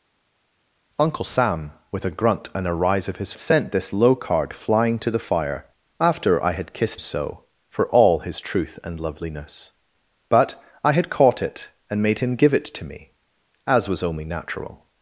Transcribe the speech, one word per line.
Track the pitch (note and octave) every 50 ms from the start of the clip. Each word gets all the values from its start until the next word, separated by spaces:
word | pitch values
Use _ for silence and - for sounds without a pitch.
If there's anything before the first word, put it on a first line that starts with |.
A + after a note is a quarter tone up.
| _ _ _ _ _ _ _ _ _ _ _ _ _ _ _ _ _ _ _ -
Uncle | D3+ D#3+ D3+ - -
Sam, | - - - B2 A2 F2+ D#2+ D#2 D2 - _ _ _
with | - F#2+ -
a | F#2+
grunt | E2 - A2+ A#2 G2+ - - - _
and | F#2+ F#2 F2
a | E2+
rise | E2 F2 F2+ G2 G2 F#2 -
of | F2
his | - G2+ - -
sent | - - - E3 D3+ G#2 F#2+
this | - F#2+ - -
low | - G2+ A2+ B2+ C3
card | B2+ - - F2 D#2+ D2 C#2+
flying | - - - - A2 A2 A#2 A#2 A#2 A2
to | - A#2
the | A2 A2
fire, | - - F#2 E2 D#2 C#2+ C#2+ C#2 - _ _ _ _ _ _ _
after | E3 E3+ D#3+ - - G2+ F2+ -
I | - G2+
had | E2+ F#2+ F2 -
kissed | - - A#2 G#2+ -
so | - - - - D2+ D2 D2+ D#2 - _ _ _ _ _ _
for | - - G#2+
all | - - A#2+ A2+ F#2+ E2+ D2+
his | - F2+ E2 -
truth | - - - G2 D#2 C#2+ - - -
and | F2 E2+ D#2+
loveliness; | E2 D#2+ D2+ - F2 E2 D2+ D2 D2 - - - - - _ _ _ _ _ _ _ _ _ _ _
but | _ A2+ A#2 C3+ - - - - - _ _ -
I | D3
had | C#3+ E3+ F3 -
caught | - - C#3+ B2+ - -
it | F#2+ D#2+ - - - - _ _ _ _
and | G#2+ G#2
made | G#2+ G#2+ G#2+
him | - B2+ B2 B2+
give | A#2 D3 D3 C#3
it | - - - -
to | - F2
me, | C#2 C#2+ - - _ _ _ _ _ _ _ _ _ _ _ _
as | C3+ C3+ A#2+ G#2
was | G#2 F#2 D#2+
only | F#2 F2 D#2+ D#2 D#2
natural. | D#2 E2+ D#2+ - - - - - - - - _ _ _ _